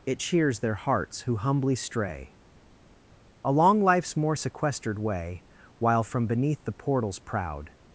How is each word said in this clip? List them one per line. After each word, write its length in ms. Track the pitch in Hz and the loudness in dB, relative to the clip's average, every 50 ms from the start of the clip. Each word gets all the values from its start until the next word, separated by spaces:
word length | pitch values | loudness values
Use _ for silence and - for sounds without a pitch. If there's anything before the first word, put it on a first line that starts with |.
| - | -4
It 140 | 131 131 | -4 -4
cheers 440 | - - - 180 170 160 143 117 - | -4 -2 0 2 4 4 4 2 0
their 140 | - 113 107 | -2 -2 -2
hearts 460 | 98 - 139 127 101 80 - - - | -2 0 0 0 0 0 -4 -8 -8
who 160 | - 127 120 | -4 -4 -4
humbly 380 | 104 101 139 139 143 131 135 131 | -2 0 0 0 2 2 0 0
stray 640 | 117 - - - 120 104 92 78 69 65 - - - _ - - - - - - - - - - - _ _ - - - - _ _ - | -2 -4 -6 -4 -4 -4 -4 -6 -10 -14 -16 -20 -20 _ -20 -20 -20 -20 -20 -20 -20 -20 -20 -20 -20 _ _ -20 -20 -20 -20 _ _ -2
Along 400 | 135 139 151 165 185 208 214 202 | 0 4 6 6 6 6 6 4
Life's 320 | 190 180 180 - - - | 4 4 4 2 -2 -2
more 220 | 160 151 156 156 | 0 0 0 0
sequestered 640 | - - 131 - - - 143 127 - - 113 104 107 | -2 -4 -8 -4 -2 -2 -2 -2 -2 -4 -4 -4 -2
way: 460 | 107 110 98 87 85 87 90 90 - - - - - - - - | -2 -2 -2 -2 -4 -8 -10 -12 -14 -20 -20 -20 -20 -20 -6 0
While, 260 | 117 117 117 113 110 | 2 4 4 4 2
from 220 | - - 127 117 | 0 -2 -2 0
beneath 400 | 107 117 120 135 147 151 - - | 0 0 0 0 0 -2 -2 -4
the 60 | - | -8
portals 460 | - - - 143 139 127 110 101 95 - | -8 -6 -2 0 0 0 0 -2 -6 -8
proud. 540 | - - - 107 90 80 76 71 73 - - _ - - | -10 -6 -4 -4 -4 -4 -6 -8 -10 -14 -18 _ -20 -20